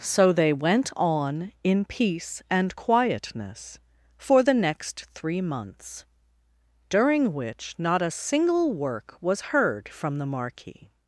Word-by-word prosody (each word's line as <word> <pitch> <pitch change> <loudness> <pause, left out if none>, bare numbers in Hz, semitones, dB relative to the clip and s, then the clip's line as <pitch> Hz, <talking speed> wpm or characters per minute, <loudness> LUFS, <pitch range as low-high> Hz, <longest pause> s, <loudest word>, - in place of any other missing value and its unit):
So 190 -2 +5
they 165 -3 +4
went 170 - +2
on 155 +3 -1
in 195 +2 +2
peace 195 -8 -3
and 185 0 +1
quietness 120 - -1 0.4
for 260 -1 +5
the 280 - +5
next 160 -11 -2
three 165 +3 -5
months, 110 - -8 0.8
during 260 - +3
which 120 -5 -8
not 170 +2 +1
a 170 - 0
single 330 - +1
work 135 - -6
was 185 +3 -2
heard 190 - +1
from 145 -2 -5
the 140 - -4
Marquis. 125 -3 -9
175 Hz, 130 wpm, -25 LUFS, 140-225 Hz, 0.8 s, So